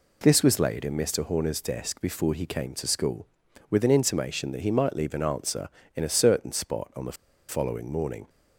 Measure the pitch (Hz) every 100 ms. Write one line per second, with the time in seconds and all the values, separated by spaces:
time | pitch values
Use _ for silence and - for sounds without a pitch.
0 | _ _ 147 147 143 - 71 57 69 76
1 | 78 - - 85 80 76 - 62 - -
2 | 90 - 80 78 87 - 65 65 - -
3 | 73 57 - _ _ - _ 104 123 139
4 | 127 87 64 - 69 65 104 113 139 -
5 | 76 76 76 69 - - 50 - _ -
6 | 80 - 120 101 - - - 57 - -
7 | 64 - _ _ - - 65 58 58 80
8 | 73 55 - _ _